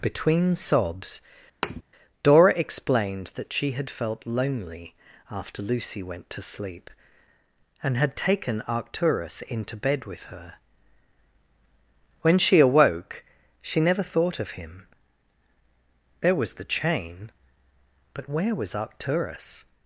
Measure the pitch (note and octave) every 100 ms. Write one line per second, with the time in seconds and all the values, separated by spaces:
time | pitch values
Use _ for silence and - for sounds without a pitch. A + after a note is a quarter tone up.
0 | G#2+ - - E3 F3+ F3 - C#3 F2 F#2
1 | - - - - - _ - - _ _
2 | _ _ C#3 D3+ F#3 G#3 D#3 - - B2
3 | G2+ F#2+ F2+ - A2 - C#3+ B2+ C#3 -
4 | A2+ A2+ A#2 A#2+ C3+ C3 F2 E2 E2+ _
5 | - - - G2+ - - G#2 A#2+ - G#2
6 | F2+ F2 - - - - G2+ E2+ - -
7 | _ _ _ _ _ _ _ _ C#3 B2
8 | D3 - - G3 - A2 A#2 A#2 - -
9 | E3+ G#2+ E2 - - A#2 G#2+ G#2+ C3+ C#3+
10 | G#2 F2 - F2+ F2 - _ _ _ _
11 | _ _ _ _ _ _ _ _ _ _
12 | _ _ D#3+ F#3 - F3 C3 C#3+ C3 E2+
13 | - - _ _ _ _ - E3 E3 F#3
14 | F#3 D#3+ F3 - G#2+ - E2 F2+ - _
15 | _ _ _ _ _ _ _ _ _ _
16 | _ _ E3+ F3+ A2 - - - D#3+ D3
17 | E2+ F2 G#2+ _ _ _ _ _ _ _
18 | _ - C#3 D3 G#3 F#3+ G2 G#2 A2 _
19 | - D#3 G2 D#2+ - - - _